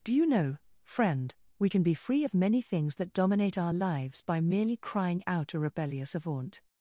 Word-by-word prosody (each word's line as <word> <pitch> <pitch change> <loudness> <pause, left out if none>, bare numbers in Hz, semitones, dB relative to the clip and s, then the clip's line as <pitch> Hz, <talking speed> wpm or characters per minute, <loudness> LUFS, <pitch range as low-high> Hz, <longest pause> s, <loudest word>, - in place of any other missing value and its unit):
Do 235 - -1
you 305 +5 +5
know, 170 - +2 0.3
friend, 140 - 0 0.2
we 200 -1 +4
can 190 -2 +3
be 170 -1 +4
free 265 - 0
of 280 - -2
many 200 +7 +4
things 155 -9 -1
that 185 0 -5
dominate 195 0 +2
our 170 -1 0
lives 160 -8 -2
by 170 -2 -1
merely 205 +8 +2
crying 185 -5 -2
out 170 -4 -2
a - - -1
rebellious 145 -2 -3
"Avaunt!" 155 -6 -6
180 Hz, 195 wpm, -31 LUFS, 155-205 Hz, 0.3 s, you